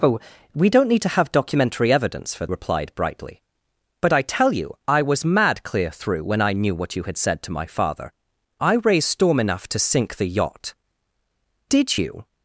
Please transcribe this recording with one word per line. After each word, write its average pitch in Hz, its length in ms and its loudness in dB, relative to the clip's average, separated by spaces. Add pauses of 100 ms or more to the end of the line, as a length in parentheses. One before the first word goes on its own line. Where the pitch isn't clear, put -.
"Oh, 120 180 2 (340)
we 175 160 2
don't 254 180 4
need 226 160 2
to 185 60 0
have 165 220 0
documentary 127 600 2
evidence 127 400 -2
for - 120 -6
replied 82 480 -4
brightly; - 480 -6 (580)
"but 170 120 2
I 143 100 2
tell 262 300 0
you 90 220 -4 (120)
I 147 160 2
was 143 220 0
mad 180 380 0
clear 90 280 -2
through 82 340 -4
when 107 180 0
I 104 100 2
knew 101 220 0
what 87 220 -6
you 90 80 -4
had 92 120 -8
said 85 280 -2
to 87 80 -10
my 80 140 -6
father. 78 460 -4 (480)
I 175 140 2
raised 214 340 2
storm 165 320 2
enough 98 280 -2
to - 100 -6
sink - 380 -2
the 101 100 -2
yacht." 90 480 -4 (920)
"Did 269 300 2
you?" 82 280 -6 (200)